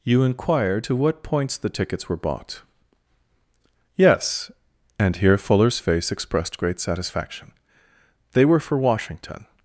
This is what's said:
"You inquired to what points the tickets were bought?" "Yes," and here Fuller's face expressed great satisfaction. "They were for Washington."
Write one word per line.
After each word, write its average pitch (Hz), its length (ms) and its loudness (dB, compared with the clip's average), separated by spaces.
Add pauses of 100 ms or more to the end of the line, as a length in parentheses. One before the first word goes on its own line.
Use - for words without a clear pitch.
"You 123 200 4
inquired 123 640 0
to 127 120 -2
what 151 260 -2
points 139 340 -4
the 107 140 -4
tickets - 380 -6
were 87 80 -2
bought?" - 460 -6 (1300)
"Yes," - 540 2 (480)
and 92 180 2
here 98 220 4
Fuller's 110 420 2
face 85 320 -2
expressed - 460 -4
great 90 220 -4
satisfaction. - 720 -8 (800)
"They 131 120 4
were 160 160 4
for 147 180 -4
Washington." - 680 -4 (180)